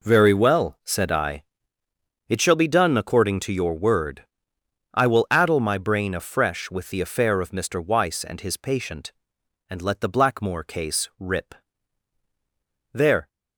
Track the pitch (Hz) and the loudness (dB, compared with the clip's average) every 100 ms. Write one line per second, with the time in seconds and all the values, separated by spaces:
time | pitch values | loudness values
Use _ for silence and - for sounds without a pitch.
0 | 104 113 104 98 120 165 87 - - - | 4 6 8 6 4 2 0 -8 -6 -4
1 | 90 80 73 73 _ _ _ _ _ _ | 0 -2 -2 -8 _ _ _ _ _ _
2 | _ _ _ 117 - 160 160 170 180 120 | _ _ _ -2 2 2 2 2 4 2
3 | - 123 101 98 - 92 87 80 104 101 | 2 2 2 0 -4 -2 -2 -2 0 0
4 | 76 67 _ _ _ _ _ _ _ - | -2 -10 _ _ _ _ _ _ _ 0
5 | 123 113 - 151 170 151 107 101 92 107 | 4 4 4 2 2 2 0 -2 -2 -2
6 | 101 87 - - 110 87 - 92 - 95 | -2 -6 -6 -2 -2 -2 -10 -10 -6 -6
7 | 90 - 117 98 87 95 - 92 85 113 | -4 0 0 0 -2 -6 -6 -8 -2 -2
8 | 90 - - 90 98 - - 135 - 80 | -2 -6 -10 -10 -8 -8 -6 -6 -6 -12
9 | - _ _ _ _ _ _ 90 92 101 | -14 _ _ _ _ _ _ -6 -4 -2
10 | 107 120 135 - 101 85 78 90 78 - | -2 2 0 0 -6 -6 -8 -8 -4 -4
11 | - _ 92 92 - - _ _ _ _ | -6 _ -4 -4 -6 -20 _ _ _ _
12 | _ _ _ _ _ _ _ _ _ 117 | _ _ _ _ _ _ _ _ _ 0
13 | 147 101 - _ _ | 2 2 -2 _ _